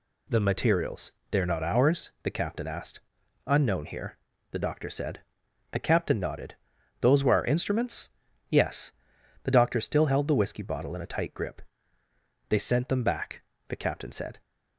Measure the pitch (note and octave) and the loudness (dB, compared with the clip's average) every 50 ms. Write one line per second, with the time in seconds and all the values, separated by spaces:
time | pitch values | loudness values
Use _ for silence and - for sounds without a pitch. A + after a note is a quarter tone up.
0 | _ _ _ _ _ - B2 A2+ G#2 G2 F#2+ - - A#2 G2+ F2+ D#2+ A1+ G#1 - | _ _ _ _ _ -2 0 2 2 2 0 2 2 2 2 2 0 -4 -6 -8
1 | - - _ _ _ _ - G2 F2+ F2 E2+ D#2+ D#2+ E2 F#2 A#2+ C3 D#3 E3+ - | -12 -14 _ _ _ _ 0 0 0 0 -2 -2 -2 0 2 4 4 4 2 0
2 | - - _ _ _ F#2+ - - F2 D#2 - - D2+ D#2 D#2 E2 - - - - | -6 -12 _ _ _ -6 -4 -2 -4 -4 -4 -6 -6 -6 -6 -6 -8 -10 -12 -12
3 | _ _ _ _ _ _ _ _ _ - C#3 D3 D3 A2+ F#2+ E2+ D2+ - - B1+ | _ _ _ _ _ _ _ _ _ 0 2 2 4 2 0 -2 -2 -6 -8 -8
4 | - G2+ - _ _ _ _ _ _ _ - F2+ F2 E2 - - - - - - | -8 -8 -12 _ _ _ _ _ _ _ -6 -4 -4 -4 -4 -6 -10 -8 -6 -4
5 | C#2 C#2 - - _ _ _ _ _ _ _ _ _ _ - - - - D#3+ E3+ | -4 -6 -6 -10 _ _ _ _ _ _ _ _ _ _ -8 -6 2 2 2 2
6 | - - A#2+ G#2 F#2 D2+ D2 D2 C#2+ - - _ _ _ _ _ _ _ _ _ | 4 2 0 0 0 -4 -4 -6 -10 -12 -14 _ _ _ _ _ _ _ _ _
7 | - A#2+ C#3 C#3 C#3 C3 G#2 F2+ C2+ - C#3 F3 - - G3+ A3 B3 A#3+ - - | 4 4 6 6 6 4 4 4 4 2 0 0 0 0 0 0 0 -2 -4 -4
8 | - - _ _ _ _ _ _ _ _ D#3 C#3+ G2+ - - - - - _ _ | -4 -8 _ _ _ _ _ _ _ _ 2 2 2 2 -2 -6 -6 -8 _ _
9 | _ _ _ _ _ _ _ - _ - A#2+ B2+ A#2+ - - A#2+ - - - D3 | _ _ _ _ _ _ _ -8 _ 2 4 4 4 4 0 -4 -2 2 2 2
10 | D#3 C#3 C3+ C#3 C#3+ D3 D3+ A#2+ G2+ - - - G2 G#2 D2+ C#2+ D#2+ C#2+ E2+ F2+ | 2 4 2 0 2 2 2 2 2 0 -2 -10 -6 -6 -6 -6 -4 -6 -6 -8
11 | E2 - - - F#2 - _ - F2 - - - - - _ _ _ _ _ _ | -8 -6 -4 -4 -4 -6 _ -6 -6 -6 -6 -14 -18 -20 _ _ _ _ _ _
12 | _ _ _ _ _ _ _ _ _ _ G#2+ G2+ - - A#2+ A#2+ B2+ - C3+ C3 | _ _ _ _ _ _ _ _ _ _ 0 0 2 2 0 0 0 0 -2 0
13 | A#2 G#2 D#2+ D#2 - - - - _ _ _ _ _ _ - _ - F2 D2 - | 0 0 -2 -2 -6 -12 -12 -20 _ _ _ _ _ _ -10 _ -4 -4 -4 -4
14 | C2+ B1 B1 - - G1+ - - _ _ _ _ _ _ _ | -8 -8 -6 -6 -8 -8 -10 -14 _ _ _ _ _ _ _